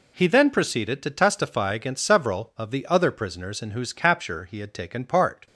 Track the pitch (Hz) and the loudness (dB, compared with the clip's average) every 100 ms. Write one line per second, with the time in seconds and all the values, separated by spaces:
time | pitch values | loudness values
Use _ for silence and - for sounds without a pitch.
0 | _ - 180 247 285 277 - 117 107 139 | _ 0 4 6 6 2 0 -2 -4 -4
1 | 147 135 202 - - - 98 110 131 131 | -6 2 2 2 -2 -2 -2 -4 -6 -6
2 | - 208 120 92 113 - 110 135 - 175 | 2 2 4 -4 -6 -12 -6 -6 0 2
3 | 165 - 98 87 92 107 110 107 123 - | 2 0 -8 -6 -10 -8 -8 -6 -8 0
4 | 170 170 - 85 92 107 104 - 87 120 | 2 2 -2 -10 -8 -12 -10 -10 -8 -8
5 | 127 180 160 - - | -2 0 0 -2 -20